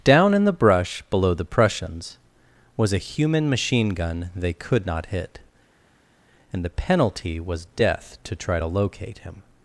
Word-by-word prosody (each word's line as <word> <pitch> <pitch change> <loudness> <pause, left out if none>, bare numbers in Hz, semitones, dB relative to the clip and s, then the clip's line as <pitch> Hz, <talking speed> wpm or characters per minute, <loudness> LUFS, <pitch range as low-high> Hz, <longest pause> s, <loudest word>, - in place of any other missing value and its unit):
Down 170 +9 +8
in 200 0 +4
the 205 - +5
brush 100 - +3
below 95 -3 +2
the - - -6
Prussians 85 +1 0 0.6
was 110 -3 +1
a 100 - +2
human 155 - 0
machine 120 -3 +2
gun 85 -1 -5
they 90 -2 -3
could - - -2
not 80 0 -5
hit, - - -8 1.1
and 90 -2 -5
the 90 - -4
penalty 95 - 0
was 85 0 -8
death - - 0
to - - -8
try 85 -2 -3
to 80 - -3
locate 100 +2 -4
him. - - -17
95 Hz, 160 wpm, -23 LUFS, 85-135 Hz, 1.1 s, Down